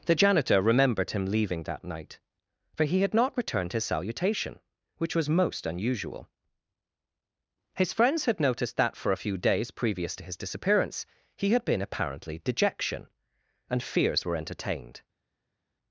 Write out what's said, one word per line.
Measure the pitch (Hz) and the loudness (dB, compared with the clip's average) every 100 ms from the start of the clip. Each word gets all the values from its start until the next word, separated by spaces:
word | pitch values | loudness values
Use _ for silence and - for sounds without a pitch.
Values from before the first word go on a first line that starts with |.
The | - | 2
janitor | 165 202 190 - 98 | 4 6 4 6 4
remembered | 101 123 135 98 92 | 6 6 4 2 0
him | 104 | 0
leaving | 95 110 101 85 | 0 0 0 -2
that | 82 80 | -4 -6
night, | 87 82 82 - _ _ _ _ _ | -6 -8 -8 -18 _ _ _ _ _
for | - | -2
he | 151 185 | 0 2
had | 190 | 2
not | 214 240 - | 2 0 -2
returned | - 104 87 | -2 -2 0
his | 113 | -4
salutation, | - 80 95 - 185 220 78 - _ _ _ _ | -2 -2 -2 -2 -2 -2 -6 -10 _ _ _ _
which | 165 165 | -2 0
was | 147 | 2
most | 170 147 - 82 | 2 2 0 -4
unusual. | 85 113 117 82 58 - _ _ _ _ _ _ _ _ _ _ _ _ _ _ - | -2 -2 -2 -6 -10 -14 _ _ _ _ _ _ _ _ _ _ _ _ _ _ -2
His | 185 | -2
friends | - 247 320 - | 4 2 4 0
had | 196 | 2
noticed | 143 120 120 - | 2 2 -2 0
that | 117 - | 0 0
for | 110 | 0
a | 95 | 0
few | 107 95 | 0 0
days | 113 98 113 | 2 2 -2
previous | - 113 92 85 - | -2 -2 0 -4 -6
to | |
his | 87 - | -10 -8
disappearance | 98 - 185 208 95 - - _ _ _ | -8 -4 0 2 0 -6 -14 _ _ _
he | 202 | 0
had | 240 | 0
been | - 104 | 2 -2
apparently | 95 - 78 71 - 80 | -2 -4 -4 -4 -8 -6
dejection, | - 120 196 - - 65 50 _ _ _ _ _ _ | -4 0 0 0 -6 -6 -10 _ _ _ _ _ _
and | 127 | -4
fears | - 180 110 76 | 0 0 2 0
were | 87 82 | -2 -4
entertained. | 80 90 110 78 58 - _ _ _ _ _ _ _ _ _ | -4 -8 -6 -6 -8 -20 _ _ _ _ _ _ _ _ _